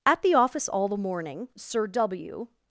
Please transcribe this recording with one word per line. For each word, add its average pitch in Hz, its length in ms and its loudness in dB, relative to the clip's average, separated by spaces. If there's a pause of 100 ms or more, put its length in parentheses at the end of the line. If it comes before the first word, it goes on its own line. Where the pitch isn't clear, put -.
At 320 200 2
the 359 100 4
office 254 340 4
all 196 200 0
the 202 100 -2
morning, 180 580 -6
Sir - 300 -4
W. 190 640 -4 (220)